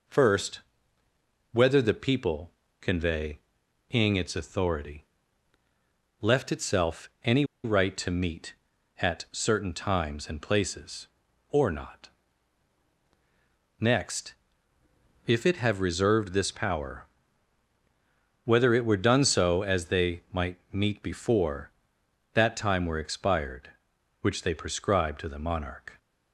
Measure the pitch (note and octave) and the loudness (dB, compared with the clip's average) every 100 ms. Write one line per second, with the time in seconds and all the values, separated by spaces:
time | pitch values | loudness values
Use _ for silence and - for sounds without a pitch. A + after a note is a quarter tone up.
0 | _ - A#2+ G2 - - _ _ _ _ | _ 4 4 4 -2 -12 _ _ _ _
1 | _ _ _ _ _ A2+ B2+ C#3 A2 F#2 | _ _ _ _ _ 4 6 6 4 0
2 | - C3 F2+ D2+ F2 _ _ _ - F2 | -2 0 0 -4 -8 _ _ _ -2 0
3 | E2+ D#2+ D#2 D2 _ _ _ _ _ B2 | 0 -2 -4 -10 _ _ _ _ _ 2
4 | G#2+ G2 F2 - C#2+ G2 F2+ D#2 D2 D2 | 2 2 -2 -6 -6 -2 -2 -2 -6 -16
5 | _ _ _ _ _ _ _ _ _ _ | _ _ _ _ _ _ _ _ _ _
6 | _ _ G#2+ C3 - D#3 - F#2+ E2 - | _ _ 0 0 0 -6 0 0 0 -2
7 | - _ - B2+ C#3+ _ A#2 G#2 F#2+ F#2+ | -20 _ 0 2 0 _ 0 2 2 -2
8 | - F2+ F2+ E2 - - _ _ _ - | -4 -2 -2 -6 -16 -20 _ _ _ -2
9 | F#2 E2 - - - G#2+ F#2+ - - F#2+ | -2 -2 -10 -6 -2 -2 -2 -6 -2 -2
10 | D2+ D2 - D#2 - G#2 F#2+ - F2+ - | -2 -8 -10 -12 -2 0 0 -8 -14 -16
11 | - _ _ _ _ D3 B2 D2 C#2 - | -18 _ _ _ _ 0 0 -2 -10 -18
12 | - _ _ _ _ _ _ _ _ _ | -20 _ _ _ _ _ _ _ _ _
13 | _ _ _ _ _ _ _ _ A2 A2+ | _ _ _ _ _ _ _ _ 0 0
14 | - - - - _ _ _ _ _ _ | -2 -10 -10 -20 _ _ _ _ _ _
15 | _ _ - A#2 F3+ F3+ B2 F#2+ F#2 E2+ | _ _ -2 2 2 0 0 0 -2 2
16 | G2 A2 G2+ F#2+ F#2 - G#2+ E2 C2+ C2 | 2 2 2 -2 -2 -4 -4 -4 -6 -12
17 | - _ _ _ _ _ _ _ _ _ | -18 _ _ _ _ _ _ _ _ _
18 | _ _ _ _ - A#2 B2+ A#2 A#2 G2+ | _ _ _ _ 2 4 6 4 2 2
19 | A2 C3 C3+ - F2+ F2 G2+ F#2+ F2 F#2 | 4 4 4 4 4 2 2 -2 0 0
20 | F2+ E2+ _ F#2 F2+ F2+ _ G2 G#2 G2+ | 0 -2 _ -4 -4 -6 _ -2 -2 -2
21 | - D#2+ - A2 E2 C#2+ - _ _ _ | -10 -6 0 2 2 -4 -12 _ _ _
22 | _ _ _ - A2+ - G#2+ F#2 E2+ D#2 | _ _ _ 2 2 0 -2 0 -2 -4
23 | D#2 - G2 F2 C2+ C2 - _ _ _ | -6 -4 0 0 -2 -10 -18 _ _ _
24 | _ _ G#2+ - F#2 D#2+ E2 - - F#2+ | _ _ -4 -2 -6 -6 -6 -6 0 2
25 | D#2+ D2+ E2 C#2+ E2 E2 C#2+ - - - | 0 -4 -10 -8 -4 -4 -6 -14 -20 -20
26 | _ _ _ | _ _ _